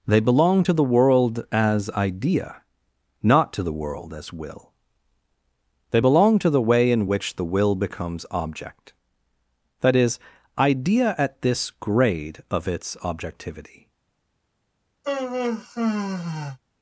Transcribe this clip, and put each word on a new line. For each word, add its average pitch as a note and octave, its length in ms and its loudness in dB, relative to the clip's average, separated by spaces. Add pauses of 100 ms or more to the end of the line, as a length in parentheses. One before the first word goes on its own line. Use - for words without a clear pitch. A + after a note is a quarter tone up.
They G#2+ 120 4
belong D#3 440 4
to F3 120 2
the D#3 100 2
world B2 680 4
as G#2+ 380 2
idea, G2+ 720 -4 (600)
not C3+ 320 4
to F#2+ 100 -6
the E2 80 -4
world D#2 420 -8
as D2+ 180 -14
will; D#2+ 400 -14 (1160)
they A#2 100 4
belong E3 400 4
to F3 140 2
the C3+ 100 2
way A#2+ 300 4
in G#2+ 160 2
which G2 300 -2
the F2+ 100 -4
will G2 300 2
becomes F2 540 -6
object, D#2+ 640 -8 (880)
that B2+ 160 2
is, A#2+ 240 2 (380)
idea D3+ 600 0
at C#3 220 -4
this B2 300 -2
grade G2+ 720 -2 (100)
of F2+ 160 -4
its - 360 -8
objectivity. D#2+ 800 -10 (3000)